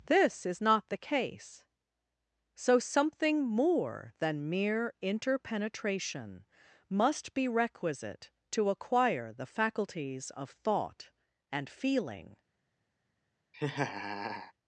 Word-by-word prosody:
This 310 - +5
is 180 -1 -3
not 220 -1 +5
the 200 - -3
case, 285 +5 -3 0.9
so 250 -1 +6
something 305 +2 +2
more 245 - +1
than 155 -2 -1
mere 210 +6 +1
interpenetration 205 - -2 0.5
must 230 +10 +2
be 265 -1 +2
requisite 170 - -2 0.2
to 210 -3 +3
acquire 200 - +2
the 130 +3 -10
faculties 185 - -2
of 135 -1 -10
thought 210 -3 -2 0.4
and 140 -1 -4
feeling. 255 - -2
215 Hz, 90 wpm, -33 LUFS, 155-250 Hz, 0.9 s, so